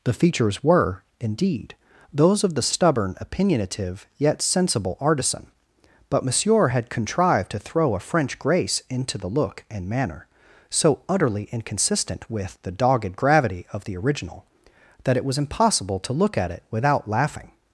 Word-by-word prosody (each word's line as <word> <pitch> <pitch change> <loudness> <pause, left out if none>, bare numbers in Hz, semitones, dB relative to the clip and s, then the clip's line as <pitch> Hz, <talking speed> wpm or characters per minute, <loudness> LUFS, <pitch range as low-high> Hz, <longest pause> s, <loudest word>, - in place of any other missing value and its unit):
The 125 - 0
features 115 - +1
were, 140 - +3 0.2
indeed, 115 - -3 0.4
those 180 +8 +5
of 185 -6 +1
the - - 0
stubborn, 115 - +2
opinionative, 105 - -2
yet 150 +2 +1
sensible 120 - +1
artisan, 145 -3 +1 0.6
but - - 0
Monsieur 205 - +4
had 125 -2 -2
contrived 175 +11 +1
to 105 - -6
throw 155 - 0
a - - -4
French 150 -7 -2
grace 170 +6 +1
into 130 -2 -4
the 90 -3 -8
look - - -2
and 95 -3 -9
manner, 130 +4 -4 0.4
so - - +4
utterly 130 - 0
inconsistent 120 - -1
with 100 -5 -7
the 95 - -8
dogged 110 -2 +1
gravity 130 - +3
of 105 -1 -8
the 105 -5 -9
original, 115 - -4 0.6
that 130 -1 +2
it 125 - -1
was 135 0 -2
impossible 145 - +1
to 125 - -5
look 200 +9 +1
at 85 -1 -2
it 85 - -14
without 130 +1 +1
laughing. 140 +8 -2
125 Hz, 155 wpm, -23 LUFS, 105-160 Hz, 0.6 s, those